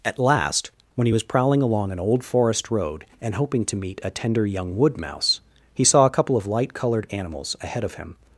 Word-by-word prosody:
At - - -3
last, - - +2 0.2
when 120 - +1
he 115 - +3
was 110 -1 +1
prowling 135 +3 +3
along 105 -6 0
an 95 - -7
old 115 +7 +1
forest 115 -2 +1
road 95 -9 -3 0.2
and 115 -2 -5
hoping 135 -5 -1
to 100 - -3
meet 95 -1 -8
a 95 - -4
tender 115 +1 -1
young 95 -1 -5
Wood 145 +3 +3
Mouse, 75 -3 0 0.3
he 130 - 0
saw 135 +1 +9
a 135 - +4
couple 135 -3 +1
of 100 -3 -3
light 115 +6 -2
colored 115 -4 -2
animals 85 -8 -6
ahead - - -6
of - - -5
him. - - -14
115 Hz, 220 wpm, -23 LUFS, 100-125 Hz, 0.3 s, saw